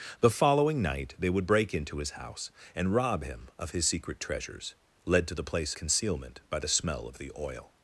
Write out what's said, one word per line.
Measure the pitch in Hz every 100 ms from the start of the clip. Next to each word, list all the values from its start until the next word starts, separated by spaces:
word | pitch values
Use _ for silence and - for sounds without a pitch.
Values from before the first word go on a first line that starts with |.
| - -
The | 117
following | - 147 143 147 151
night | 90 69 65 -
they | 90
would | 95
break | 90 107 107
into | 85 73 73
his | 73
house, | - - - - - -
and | - 92
rob | 110 127 90
him | 71 60 62 -
of | 82
his | 90
secret | - - - 73
treasures, | - 69 - - - - _ _
led | - 90 85
to |
the | 87
place | 78 87 76
concealment | - 78 - 107 76 65 - _
by | 76
the | -
smell | - 82 65 58
of | 62
the | 71 -
oil. | 73 62 - _